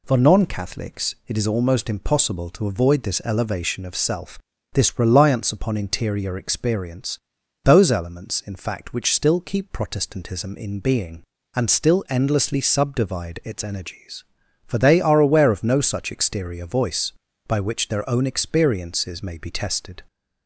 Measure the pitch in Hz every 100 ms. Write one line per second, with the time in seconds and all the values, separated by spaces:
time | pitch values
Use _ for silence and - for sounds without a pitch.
0 | - 127 131 190 180 - 92 - 90 -
1 | - - - 110 107 113 123 127 - 104
2 | - 147 - 90 87 - 104 98 131 147
3 | 104 - 117 110 110 95 85 - 92 -
4 | - 98 - - _ _ _ 139 123 -
5 | 117 127 151 127 - 104 - 107 101 -
6 | 113 104 95 92 - - 123 110 87 85
7 | - - _ _ _ _ 131 160 170 104
8 | 85 87 95 - - 95 - 95 - 120
9 | - - 147 175 - 196 196 - 107 101
10 | - - - 90 95 98 104 101 127 131
11 | 85 82 _ _ _ - 117 - 151 185
12 | - 127 135 147 - 143 - - 143 135
13 | 101 90 85 85 - 104 107 98 87 -
14 | - - _ _ _ _ - 113 131 170
15 | 160 151 143 156 139 101 110 139 - 98
16 | - - - 104 90 87 85 127 107 -
17 | - - _ _ - 110 98 117 - 104
18 | - 123 131 - - 160 156 98 85 -
19 | - 87 92 85 87 - 95 - - 87
20 | - _ _ _